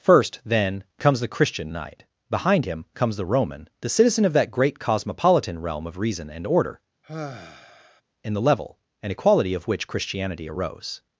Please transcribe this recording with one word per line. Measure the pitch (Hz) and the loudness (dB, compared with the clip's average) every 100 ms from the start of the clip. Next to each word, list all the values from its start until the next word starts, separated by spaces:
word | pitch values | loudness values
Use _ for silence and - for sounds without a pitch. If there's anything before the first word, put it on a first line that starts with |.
First, | - 170 110 - | 8 6 6 -8
then, | 107 113 98 98 - _ | -2 0 0 -4 -12 _
comes | 143 127 | 2 2
the | 117 | -4
Christian; | - 151 - 78 | 0 0 0 -8
knight | 82 76 - - _ _ | -8 -10 -16 -20 _ _
behind | 104 170 196 | -2 2 0
him | 104 80 - | 0 -6 -10
comes | - 120 101 | -2 -2 -2
the | |
Roman, | 90 131 95 69 78 _ | -2 0 -2 -6 -16 _
the | 120 | -4
citizen | - 240 226 | 4 4 4
of | 202 | 2
that | 147 110 | 2 0
great | - 139 - | 0 0 0
cosmopolitan | - 107 - - 175 170 - 85 | -2 -2 -2 0 4 4 0 -6
realm | 82 78 | -6 -6
of | 80 85 | -8 -4
reason | 113 87 76 | -4 -4 -10
and | 80 95 | -10 0
order, | 170 - - _ _ - 160 147 117 87 - - - _ _ _ _ | 0 0 -6 _ _ -16 -12 -12 -12 -18 -20 -20 -20 _ _ _ _
in | 113 | -4
the | 101 | 0
level | 131 117 - - _ _ | 2 2 -2 -16 _ _
and | 104 | -8
equality | - 196 196 95 | 0 4 4 2
of | 90 - | -2 -2
which | 95 - | -4 -2
Christianity | 110 - 98 95 82 78 | -6 -4 -4 -4 -6 -8
arose. | 78 90 - - - _ | -4 -6 -6 -14 -14 _